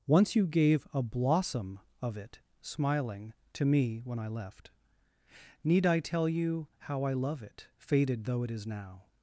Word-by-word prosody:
Once 185 - +6
you 205 -4 +5
gave 155 -2 +4
a 135 -2 0
blossom 125 - 0 0.2
of 120 -4 -4
it, 105 +3 -13 0.2
Smiling, 125 -8 -2 0.2
to 145 - -1
me 130 -6 +3
when 120 -2 -6
I 110 - -6
left: 110 -3 -10 0.9
Need 180 +4 +4
I 170 -2 +5
tell 165 +1 -1
you 165 -1 -1
how 140 -1 -4
I 135 -1 0
love 130 0 -3
it 105 - -17
Faded 135 -5 +1
though 120 +1 -2
it 120 - -6
is 110 -2 -7
now! 100 -3 -10
130 Hz, 170 wpm, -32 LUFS, 110-155 Hz, 0.9 s, Once